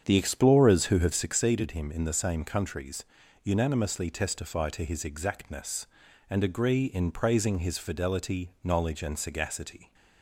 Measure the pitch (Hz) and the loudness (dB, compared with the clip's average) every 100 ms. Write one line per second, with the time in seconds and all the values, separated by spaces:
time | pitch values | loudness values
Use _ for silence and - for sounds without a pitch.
0 | - 98 - - 131 139 127 90 - 95 | 4 4 2 4 6 8 8 8 4 2
1 | 85 - 85 - 117 117 110 85 73 80 | 2 0 -2 0 2 0 -2 -4 -6 -2
2 | 80 76 98 82 76 101 95 - 67 - | -2 -2 -2 -2 -2 -4 -4 -6 -10 -14
3 | - - - _ 101 101 131 131 104 - | -16 -20 -20 _ -2 0 2 0 -2 -2
4 | 87 - 101 - 82 85 78 - 78 80 | -6 -2 -4 -4 -6 -4 -4 -4 -6 -4
5 | 80 73 95 - - 71 - - - _ | -6 -6 -6 -6 -12 -12 -8 -10 -12 _
6 | - - _ 98 98 87 123 131 135 92 | -20 -20 _ 0 0 0 0 2 0 0
7 | 87 - 117 117 110 92 87 - - 80 | -2 0 2 2 0 -2 -2 -4 -6 -2
8 | 90 95 - 92 90 _ 90 87 82 78 | -2 -2 -4 -6 -6 _ 0 0 0 -4
9 | 76 76 - 78 76 - 76 - - _ | -6 -6 -6 -6 -6 -6 -12 -16 -20 _
10 | _ _ | _ _